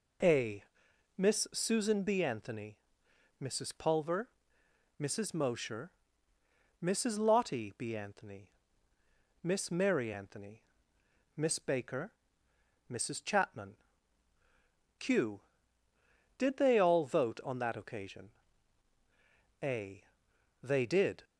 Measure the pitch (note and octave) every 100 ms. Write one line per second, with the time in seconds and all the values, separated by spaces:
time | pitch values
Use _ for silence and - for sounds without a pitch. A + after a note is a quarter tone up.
0 | _ _ F#3 D3 A#2 G2+ - _ _ _
1 | _ - F#3+ G#3+ - - - A3+ G#3 G#3
2 | G3 F#3+ D#3 A2 - A2 G#2+ G#2+ _ _
3 | _ _ _ _ C3 - B2+ - D#3+ D#3+
4 | D3+ F3+ B3 _ _ _ _ _ _ _
5 | D3 - G3+ E3 C3+ A#2 - A2 D#3+ _
6 | _ _ _ _ _ _ _ _ E3+ G3
7 | B3 G#3+ G#3+ A3 - C3 G#2 - A#2 A2
8 | G2+ - G#2+ G2 G#2 _ _ _ _ _
9 | _ _ _ _ E3+ G3 - E3+ G3 E3
10 | A2+ G#2 G2 A2 G2+ A2 _ _ _ _
11 | _ _ _ - D#3 - - C3 - C3
12 | F#3 _ _ _ _ _ _ _ _ A#2+
13 | - D3 - G3+ - - G2 A2 _ _
14 | _ _ _ _ _ _ _ _ _ _
15 | - B3 A2+ G2+ _ _ _ _ _ _
16 | _ _ _ - C4 C4+ C4+ A3+ F3+ E3+
17 | C3+ E3+ A#2+ A2 - B2+ A#2+ A2 - A2+
18 | G2 G#2 G2 _ _ _ _ _ _ _
19 | _ _ _ _ _ _ D3 A#2+ G2 F#2+
20 | _ _ _ _ _ _ A#2+ C#3 A#2+ F3+
21 | D#3+ F2+ -